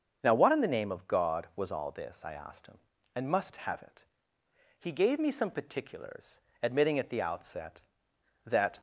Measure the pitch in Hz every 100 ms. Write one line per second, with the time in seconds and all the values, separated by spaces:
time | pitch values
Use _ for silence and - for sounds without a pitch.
0 | _ _ 127 113 208 311 240 117 104 92
1 | - 95 85 80 - - 92 82 73 73
2 | 69 - 78 73 73 - - - _ _
3 | _ 123 131 185 - - - 85 - -
4 | _ _ _ _ _ _ _ _ 175 143
5 | 202 294 302 - 202 - - - - 82
6 | - - - - _ _ 120 131 151 143
7 | 117 117 87 87 - - 80 - _ _
8 | _ _ _ _ - 113 101 -